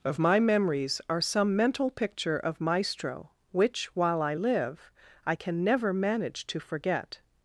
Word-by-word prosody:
of 135 +5 -2
my 170 +5 +6
memories 180 -12 +2
are 165 +1 0
some 200 +2 +2
mental 260 +4 +2
picture 205 -10 -2
of 160 0 -4
Maestro, 175 +5 -2 0.2
which, 210 +6 +1
while 170 -2 +2
I 150 0 0
live, 235 +11 -2 0.3
I 160 +1 +1
can 170 +1 -3
never 220 -3 +2
manage 205 +4 -2
to 165 - -4
forget. 160 +2 -4
185 Hz, 155 wpm, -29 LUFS, 165-210 Hz, 0.3 s, my